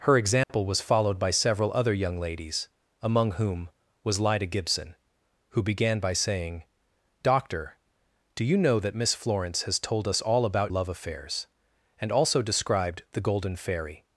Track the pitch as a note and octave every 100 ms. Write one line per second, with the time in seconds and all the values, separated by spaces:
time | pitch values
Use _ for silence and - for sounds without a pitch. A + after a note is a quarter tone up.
0 | - C3 G2+ B2+ C3 A2 G2 G2 - A2+
1 | G#2+ F#2+ F#2+ - A#2+ G#2 G#2+ B2 A#2+ G2+
2 | F#2 F2 E2+ E2 D#2+ - - _ _ _
3 | A2+ A2+ A2+ F#2 G#2+ F2 E2+ _ _ _
4 | A2+ G2 G#2+ G#2+ F#2+ G2+ F2 - D#2 -
5 | _ _ _ _ _ A#2+ G2+ G2+ A2+ G#2+
6 | F#2 F2+ - F#2+ E2+ E2+ - _ _ _
7 | _ _ C3+ C3 - E2 D2+ - _ _
8 | _ _ _ - A#2 G3 E3 A2+ G2+ G#2+
9 | A#2 - A#2+ G2+ F2+ E2+ - - - A2+
10 | G2+ - A2 A#2+ A#2 G2+ G2+ F#2 F#2 F2
11 | E2+ D2+ C#2 - - _ _ _ _ _
12 | A2 A#2 D#3 C#3+ A2 G2+ - G2+ F2+ F2
13 | - - G2+ G2+ F#2+ F2+ - E2+ D#2 D#2
14 | _